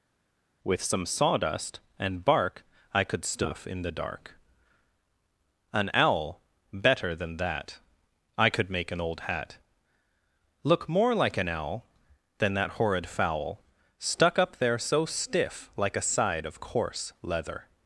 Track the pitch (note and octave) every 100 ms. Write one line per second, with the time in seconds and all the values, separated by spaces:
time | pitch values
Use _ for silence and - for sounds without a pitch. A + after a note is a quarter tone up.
0 | _ _ _ _ _ _ - F#2 - G2
1 | E2+ - D3+ C#3+ E2 G2 - - _ _
2 | G2 F2+ F#2 D3 F#2 - _ _ _ G2+
3 | F#2+ G2 - - D#2+ D2 - F#2 F2 D#2
4 | D2+ - - - _ _ _ _ _ _
5 | _ _ _ _ _ _ _ G#2+ G2 -
6 | D3+ F#2 D2+ - _ _ _ G2+ B2 C3
7 | F2+ E2 E2+ E2 F2+ D2+ - - _ _
8 | _ _ _ - A2 - F#2 F#2 E2+ F2
9 | E2 E2 - E2+ - - _ _ _ _
10 | _ _ _ _ _ _ C#3 E3 - E3+
11 | A#3+ A3+ C#3 - F2+ E2 D2+ G#2+ _ _
12 | _ _ _ _ G#2 G2 G2 - A2 F#2
13 | E2+ - F2+ D#2 D2 G2 _ _ _ _
14 | - - E3+ - F#3 - B2 A#2 - D3
15 | D#3+ - - F3+ F2+ - - - G2+ G#2
16 | - - G#2+ E2 D#2+ - - B2 F#2+ -
17 | - _ E2+ E2+ D#2+ - - _